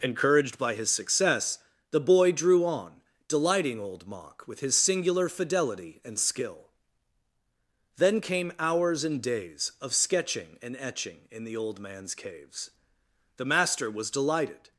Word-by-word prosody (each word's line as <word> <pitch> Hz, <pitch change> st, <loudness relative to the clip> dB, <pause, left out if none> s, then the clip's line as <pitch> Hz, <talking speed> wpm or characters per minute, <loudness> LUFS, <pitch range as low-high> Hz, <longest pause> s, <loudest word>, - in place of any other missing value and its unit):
Encouraged 130 Hz, 0 st, +3 dB
by 120 Hz, -, -1 dB
his 110 Hz, 0 st, 0 dB
success, -, -, +2 dB, 0.3 s
the 155 Hz, -, +2 dB
boy 180 Hz, +3 st, +6 dB
drew 175 Hz, +1 st, +4 dB
on, 165 Hz, -3 st, -6 dB, 0.3 s
delighting 155 Hz, -, +1 dB
Old 95 Hz, -3 st, -12 dB
Mok 100 Hz, -3 st, -16 dB
with -, -, -13 dB
his 135 Hz, -2 st, +2 dB
singular 185 Hz, 0 st, +3 dB
fidelity 175 Hz, -2 st, -3 dB
and 110 Hz, -3 st, -13 dB
skill. -, -, -1 dB, 1.3 s
Then 195 Hz, +6 st, +4 dB
came 180 Hz, -3 st, -3 dB
hours 165 Hz, 0 st, 0 dB
and 150 Hz, -5 st, -3 dB
days 90 Hz, -, -4 dB
of -, -, -6 dB
sketching 80 Hz, 0 st, +1 dB
and 120 Hz, +2 st, -10 dB
etching 130 Hz, -2 st, -8 dB
in 110 Hz, -, -13 dB
the 115 Hz, 0 st, -10 dB
old 110 Hz, -3 st, -6 dB
man's 95 Hz, -2 st, -10 dB
caves. -, -, -12 dB, 0.7 s
The -, -, -7 dB
master -, -, +2 dB
was 110 Hz, 0 st, -6 dB
delighted. 150 Hz, +5 st, -2 dB
145 Hz, 140 wpm, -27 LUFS, 110-175 Hz, 1.3 s, boy